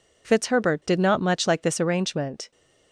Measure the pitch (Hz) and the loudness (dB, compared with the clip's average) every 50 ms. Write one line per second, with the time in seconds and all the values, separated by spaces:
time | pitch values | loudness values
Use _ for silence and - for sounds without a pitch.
0 | _ _ _ _ _ - 226 220 - - 254 254 214 180 156 151 _ - 180 180 | _ _ _ _ _ 2 2 2 2 0 0 2 2 0 -2 0 _ -2 0 2
1 | 185 190 208 - 180 180 180 - - 180 165 160 - 170 - - 170 170 175 180 | 2 2 2 2 0 -2 0 0 0 0 0 0 0 -4 -2 0 -2 0 0 -2
2 | 190 - - 165 143 139 131 - - - _ _ _ _ _ _ _ _ | -2 -2 -4 -4 -6 -6 -8 -12 -16 -18 _ _ _ _ _ _ _ _